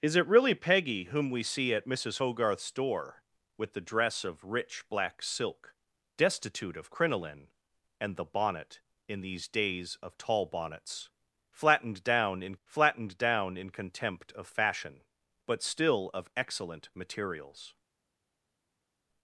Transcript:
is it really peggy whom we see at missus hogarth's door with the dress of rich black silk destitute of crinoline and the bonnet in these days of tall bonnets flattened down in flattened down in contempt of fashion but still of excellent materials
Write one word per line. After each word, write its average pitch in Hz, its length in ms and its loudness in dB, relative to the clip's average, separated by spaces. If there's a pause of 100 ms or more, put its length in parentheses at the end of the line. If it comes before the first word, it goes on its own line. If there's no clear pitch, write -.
is 151 140 2
it 175 100 8
really 226 300 8
peggy 151 500 2
whom 139 240 0
we 123 140 -2
see 127 320 0
at 107 100 0
missus 127 320 -2
hogarth's 113 560 0
door 95 520 -4 (340)
with 107 160 -4
the 101 80 -6
dress 110 420 0
of 87 220 -8
rich 113 440 -6
black 95 320 -2
silk - 540 -6 (400)
destitute 107 640 0
of 80 120 -14
crinoline 82 600 -2 (500)
and 101 160 -2
the 90 80 -6
bonnet 98 560 -2 (300)
in 104 100 -6
these 92 300 -8
days 92 520 -2
of 90 160 -14
tall 107 280 0
bonnets - 640 -8 (420)
flattened 120 540 2
down 107 380 2
in 95 220 -8
flattened 120 540 0
down 107 380 0
in 92 120 -10
contempt 95 640 -6
of 95 140 -14
fashion 95 540 -2 (440)
but 117 160 -2
still 123 540 2
of 92 200 -6
excellent 87 600 -6
materials 87 800 -8 (1500)